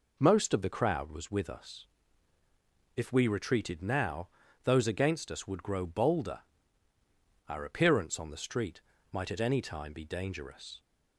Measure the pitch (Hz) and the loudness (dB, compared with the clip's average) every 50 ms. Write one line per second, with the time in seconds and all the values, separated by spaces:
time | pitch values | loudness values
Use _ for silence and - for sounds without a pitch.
0 | _ _ _ _ 131 160 208 214 - - - 110 98 92 - - 123 107 85 71 | _ _ _ _ 6 8 8 8 6 2 2 2 2 -2 0 2 2 2 2 0
1 | 71 76 76 80 78 - 101 101 - - 60 - - - - - - _ _ _ | -4 -6 -8 -10 -8 -2 -2 -2 -2 -2 -10 -12 -14 -18 -18 -18 -20 _ _ _
2 | _ _ _ _ _ _ _ _ _ _ _ _ _ _ _ _ _ _ _ - | _ _ _ _ _ _ _ _ _ _ _ _ _ _ _ _ _ _ _ -6
3 | 113 - - 131 127 113 101 95 - - 135 113 - - 85 78 90 101 127 143 | -4 2 4 4 4 4 2 0 0 0 0 0 0 -2 -6 -6 -4 -2 0 0
4 | 123 87 71 78 90 _ _ _ _ - _ _ _ 127 127 131 113 113 101 - | -2 -2 -4 -6 -10 _ _ _ _ -20 _ _ _ 4 4 4 4 2 0 2
5 | 135 151 165 156 - - 82 - - - 95 87 - - 98 92 90 85 82 107 | 2 2 2 -2 -4 -8 -8 -8 -6 -8 -8 -6 -4 -4 -2 -2 -2 -2 0 2
6 | 113 147 175 165 113 92 65 - _ _ _ _ _ _ _ _ _ _ _ _ | 2 2 2 0 -2 -6 -8 -10 _ _ _ _ _ _ _ _ _ _ _ _
7 | _ _ _ _ _ _ _ _ _ - 76 76 71 71 - - 165 175 151 110 | _ _ _ _ _ _ _ _ _ -10 -8 -8 -8 -8 0 4 6 6 6 4
8 | 82 78 - - 85 78 73 - - - - 123 113 85 80 - _ _ _ _ | 2 -2 -8 -8 -8 -10 -10 -12 -12 -6 -4 -4 -4 -4 -6 -14 _ _ _ _
9 | _ _ - 95 92 - 98 95 113 123 139 131 - - 87 78 73 76 76 78 | _ _ -6 -4 -4 -4 -2 -2 0 2 2 0 -2 -4 -8 -8 -8 -8 -10 -12
10 | 78 76 87 87 92 98 87 78 69 65 - - - - - - _ _ _ _ | -8 -6 -4 -4 -4 -4 -6 -8 -10 -12 -14 -16 -18 -18 -18 -18 _ _ _ _
11 | _ _ _ | _ _ _